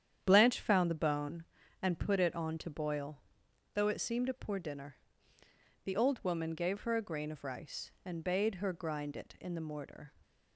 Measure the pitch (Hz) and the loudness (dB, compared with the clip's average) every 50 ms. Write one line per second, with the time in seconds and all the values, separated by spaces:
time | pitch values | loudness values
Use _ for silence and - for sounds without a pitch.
0 | _ _ _ _ _ - 190 202 220 247 - - - - 208 185 175 170 165 156 | _ _ _ _ _ 8 8 10 10 8 4 0 2 4 4 4 4 2 2 2
1 | 165 151 147 147 147 147 170 165 165 _ _ _ - - _ _ - 185 175 - | 2 2 2 0 -2 -4 -6 -10 -12 _ _ _ -20 -20 _ _ -2 -2 0 0
2 | - 190 202 185 180 165 - 170 165 160 160 160 - 170 147 - 151 151 151 147 | 0 0 2 2 2 2 2 0 -2 -2 -2 -4 -6 -8 -4 -2 -2 0 0 -2
3 | 143 143 151 - _ _ _ _ _ _ _ _ _ _ _ 208 208 208 - - | -4 -6 -10 -14 _ _ _ _ _ _ _ _ _ _ _ 0 0 0 0 -2
4 | - - 233 240 254 247 247 _ - - 202 196 165 156 143 143 139 143 - _ | -4 -2 -2 -2 0 -2 -4 _ -6 -6 -4 -4 -4 -6 -8 -8 -10 -14 -16 _
5 | _ _ _ _ _ _ _ _ - _ _ _ _ _ _ _ _ 196 185 - | _ _ _ _ _ _ _ _ -20 _ _ _ _ _ _ _ _ -2 0 2
6 | 233 277 269 - - 185 170 165 160 160 160 - 170 180 196 208 - 233 233 226 | 2 2 2 0 0 0 0 0 0 -2 -2 0 0 -2 -2 -2 -2 -2 -2 -2
7 | 208 - 165 151 151 151 156 - - 135 127 113 - - - - - - _ _ | -2 -2 -4 -4 -4 -4 -6 -6 -6 -8 -8 -8 -10 -10 -10 -12 -12 -12 _ _
8 | _ 185 170 165 160 180 180 196 208 220 202 175 202 196 175 170 - 160 151 147 | _ -6 -6 -4 -2 0 0 2 2 0 0 0 -4 -4 -4 -2 -4 -2 -2 -2
9 | 147 147 - - - - - - - 180 175 165 160 151 151 151 143 - - - | -4 -4 -6 -8 -10 -10 -14 -10 -6 -6 -4 -4 -4 -4 -6 -6 -8 -10 -12 -16
10 | 147 147 _ - - _ _ _ _ _ _ | -16 -16 _ -20 -20 _ _ _ _ _ _